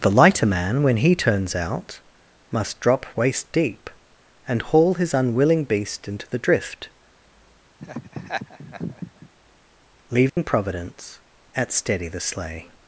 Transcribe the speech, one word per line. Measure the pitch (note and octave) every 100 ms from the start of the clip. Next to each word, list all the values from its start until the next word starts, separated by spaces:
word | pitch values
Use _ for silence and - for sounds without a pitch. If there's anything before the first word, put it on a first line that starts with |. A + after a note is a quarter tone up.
The | G#2
lighter | G#2 F3 G3 A2+
man | F2+ F2+ B2+
when | C#3+ A2+
he | D3+
turns | F3+ - G2+ F#2
out | F2+ E2+ C3+ - - _ _ _ _ _
must | A#2 G2+ -
drop | A#2+ C3 -
waist | - C3 - -
deep | E3 C#3+ - - - _ _ _ _ -
and | A#2
haul | - D#3 E3+
his | F3 E3+
unwilling | C3+ B2+ A#2 D3 E3
beast | C#3+ G#2 G#2 - -
into | G#2 -
the | B2
drift, | - C#3+ - - - _ _ _ _ _ _ _ _ _ - C3 - - - F3 - - - B2 - - - _ - _ _ _ _ _ _ _ _
leaving | A#2+ C3 -
Providence | - A2+ G2 F2+ F2 - - - _ _ _ -
at | A#2+
steady | - - F#2+ E2+
the | F2
sleigh. | - - E2 E2 - _